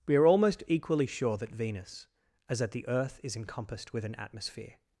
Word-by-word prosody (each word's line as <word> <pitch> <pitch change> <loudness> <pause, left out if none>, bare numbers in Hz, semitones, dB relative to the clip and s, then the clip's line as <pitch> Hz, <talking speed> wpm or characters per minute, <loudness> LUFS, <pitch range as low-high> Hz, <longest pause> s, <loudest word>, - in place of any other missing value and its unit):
We 145 - +4
are 145 +2 +8
almost 195 +4 +7
equally 160 -3 +2
sure 120 -3 -1
that 115 +2 -8
Venus, 110 -5 -7 0.4
as - - -1
that - - -1
the 120 - -7
earth 130 +2 -1
is 130 -5 -5
encompassed 110 0 -9
with 115 -2 -3
an 110 +1 -7
atmosphere. 105 0 -10
120 Hz, 190 wpm, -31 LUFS, 110-145 Hz, 0.4 s, are